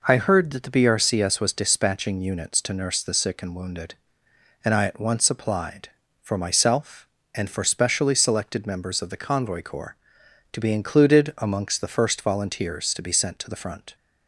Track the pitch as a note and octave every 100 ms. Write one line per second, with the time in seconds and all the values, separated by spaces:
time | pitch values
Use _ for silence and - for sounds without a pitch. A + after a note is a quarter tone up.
0 | - B2+ - F#3+ D#3+ C3+ - B2+ B2 A2
1 | - A2 G2 - G2+ - G2 - G2+ F#2+
2 | - F#2+ F#2 F#2 D#2+ - - F#2+ F#2 -
3 | - E2+ G2 - F2+ F2 F2+ F2 E2 -
4 | _ _ _ _ _ _ A2 G#2+ G2+ -
5 | G#2+ A2+ - B2 - F#2+ E2 - - _
6 | _ _ - G2+ F2 - A#2 C3 - -
7 | _ _ _ - G2+ - F#2+ - A#2+ -
8 | C#3 C3+ - G#2+ G2+ A2 G#2+ F#2 F#2 F2+
9 | F2+ G#2 - C#3 A#2 E2+ - C#2 - -
10 | _ _ _ _ _ - A2 G#2+ G#2 D3+
11 | C#3+ D3+ D3 - G#2+ G2 G2+ - - -
12 | A2+ - G#2+ G2 G2+ - F2+ E2+ - -
13 | F2+ F2 F#2 - - - F2+ E2+ - -
14 | _ _